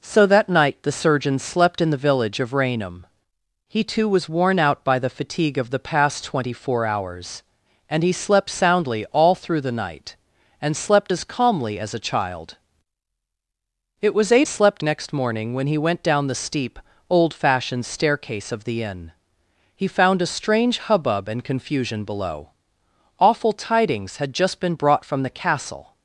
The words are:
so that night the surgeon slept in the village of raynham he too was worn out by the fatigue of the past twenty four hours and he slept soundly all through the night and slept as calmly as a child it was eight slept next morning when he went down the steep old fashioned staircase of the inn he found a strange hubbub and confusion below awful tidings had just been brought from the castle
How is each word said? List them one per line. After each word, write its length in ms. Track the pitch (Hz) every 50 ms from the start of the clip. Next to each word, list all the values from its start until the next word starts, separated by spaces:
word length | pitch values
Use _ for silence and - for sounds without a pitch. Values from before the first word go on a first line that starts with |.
so 240 | - - - 220 208
that 240 | 190 202 208 214 -
night 320 | 180 165 147 139 - _ -
the 80 | 143
surgeon 460 | - - - 165 151 139 - 143 135 131
slept 400 | - - - 180 175 175 - -
in 120 | 175 160
the 140 | 151 131 139
village 340 | 147 139 131 113 107 101 -
of 140 | 131 117 135
raynham 520 | 139 131 127 123 113 101 90 87 90 87 _ _ _ _ _ _ _ _ _ _ _ _
he 160 | _ - 214 214
too 260 | - - 226 220 214
was 180 | 196 185 -
worn 320 | - 156 170 180 185 190 180
out 240 | 156 147 135 _ _
by 160 | 135 131 131
the 100 | 123 127
fatigue 480 | - - 143 _ - - 165 151 131
of 120 | 139 123 120
the 100 | 135 127
past 440 | _ - 160 151 143 143 - - -
twenty 300 | - - 135 123 123 117
four 320 | - - - 123 117 113
hours 580 | 110 104 104 98 90 87 90 87 - - - _ _ _ _ _ _ _ _ _
and 160 | _ 151 160 165
he 80 | 180
slept 380 | 180 - - - 202 196 - -
soundly 560 | - - 190 175 180 180 165 131 113 107 104 -
all 240 | - 147 160 175 185
through 260 | - - - 170 151
the 100 | 135 131
night 460 | 120 113 101 87 80 67 _ - - _ _ _ _ _ _ _ _ _
and 160 | - 151 156
slept 380 | - - - 208 202 202 -
as 140 | 185 165 -
calmly 540 | - - - 247 247 220 156 120 110 104 87
as 140 | 107 107
a 120 | - 113 -
child 520 | - - 117 98 90 90 82 82 - - _ _ _ _ _ _ _ _ _ _ _ _ _ _ _ _ _ _ _ _ _ _ _ _ _ _ _ _ _
it 140 | - 208 -
was 180 | 202 220 185
eight 160 | 233 254 302
slept 380 | - - - 208 202 202 -
next 300 | - 151 151 - - -
morning 420 | - 143 127 120 113 110 110 117 123
when 140 | 131 135 143
he 100 | 151 151
went 240 | 147 165 175 -
down 240 | - 175 151 143 143
the 80 | 135 123
steep 460 | - - - - 151 131 117 _ - _ _ _ _ _ _
old 240 | 180 175 170 156
fashioned 540 | - - - 143 131 127 - - 131 123 117
staircase 680 | - - - 160 151 147 143 - - 117 101 - -
of 120 | 120 107 -
the 180 | 123 117 113
inn 300 | 113 104 95 90 85 82 _ _ _ _ _ _ _ _ _ _ _ _ _
he 140 | _ 190 185
found 320 | - - 185 185 190 180
a 60 | 180
strange 520 | 160 - - - - 214 220 240 247 226 -
hubbub 500 | - - 220 190 139 131 104 101 98 104
and 160 | 110 123 -
confusion 600 | - 135 127 - - 151 135 123 - 117 107 104
below 460 | 98 104 101 95 87 78 76 76 _ _ _ _ _ _ _ _ _ _ _ _ _ _ _
awful 320 | 185 208 233 - - 226
tidings 640 | 208 - - - 226 226 226 180 127 104 95 95 -
had 180 | - 147 135 123
just 260 | - 180 190 - _
been 140 | - 180 170
brought 300 | - 147 147 147 - -
from 180 | - 147 135
the 80 | 135 123
castle 640 | _ - - 180 156 135 - - 87 69 67 _ _ _